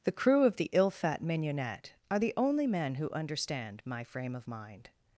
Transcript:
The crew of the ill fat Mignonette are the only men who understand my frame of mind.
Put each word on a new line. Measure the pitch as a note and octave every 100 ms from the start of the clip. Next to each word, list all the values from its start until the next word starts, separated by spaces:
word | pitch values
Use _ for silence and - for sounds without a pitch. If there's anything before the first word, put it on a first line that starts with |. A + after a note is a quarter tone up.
The | -
crew | - B3+ C#4
of | C4
the | - E3
ill | F3 G3
fat | - E3 C#3+
Mignonette | E3 D#3+ D3+ C#3+ B2 G2+ - _ _
are | G3+
the | A3+
only | - C4 D4
men | C#4+ F#3 C#3+
who | C3+ D#3
understand | D3 D#3 D3+ - C#3 A2 G2+
my | B2+ A#2+
frame | A#2+ B2+ B2+
of | B2+ A#2
mind. | A2+ G#2+ G2 - _ _